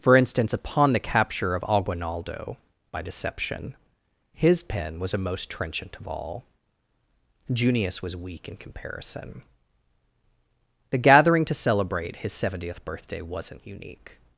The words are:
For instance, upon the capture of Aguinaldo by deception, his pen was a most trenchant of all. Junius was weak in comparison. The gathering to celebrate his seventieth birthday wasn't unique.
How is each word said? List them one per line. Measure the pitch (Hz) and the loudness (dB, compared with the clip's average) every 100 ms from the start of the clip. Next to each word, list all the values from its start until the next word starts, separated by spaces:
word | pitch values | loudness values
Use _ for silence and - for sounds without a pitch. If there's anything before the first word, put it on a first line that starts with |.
For | 131 | 8
instance, | 131 127 - 110 | 8 6 2 0
upon | - - - 143 | -2 -2 2 4
the | 117 | 2
capture | - 117 110 - 95 | 2 2 2 -2 -2
of | 90 98 | -2 2
Aguinaldo | 104 95 85 85 85 85 - - - _ _ _ | 2 2 -4 -6 -6 -8 -10 -10 -12 _ _ _
by | 82 | -10
deception, | 85 - - - - - 87 - _ _ _ _ _ | -6 -4 -4 -4 -6 -6 -8 -12 _ _ _ _ _
his | - 156 175 | 2 4 4
pen | - 107 80 82 | 0 -6 -4 -4
was | 92 | -2
a | 101 | -2
most | 92 92 - | -2 -4 -6
trenchant | - 82 - - - | -6 -6 -6 -10 -14
of | 87 | -10
all. | 76 78 - - _ _ _ _ _ _ _ _ _ - | -8 -8 -10 -14 _ _ _ _ _ _ _ _ _ -6
Junius | 120 120 120 95 - | 0 2 2 -2 -4
was | 90 | -8
weak | 90 92 85 - | -8 -10 -12 -14
in | |
comparison. | 98 - - - - - - - - - _ _ _ _ _ _ _ _ _ _ _ _ _ _ | -14 -14 -12 -10 -8 -6 -8 -12 -16 -20 _ _ _ _ _ _ _ _ _ _ _ _ _ _
The | 131 | 4
gathering | 131 139 156 165 156 | 8 10 8 4 2
to | |
celebrate | 151 131 104 90 90 85 - | 0 2 2 0 -2 -6 -8
his | 107 | -4
seventieth | - 101 90 87 87 | -2 -2 -4 -8 -8
birthday | - 82 - 82 | -10 -12 -10 -10
wasn't | 82 85 - - - | -6 -8 -8 -12 -16
unique. | 95 95 - - - _ | -16 -16 -18 -20 -20 _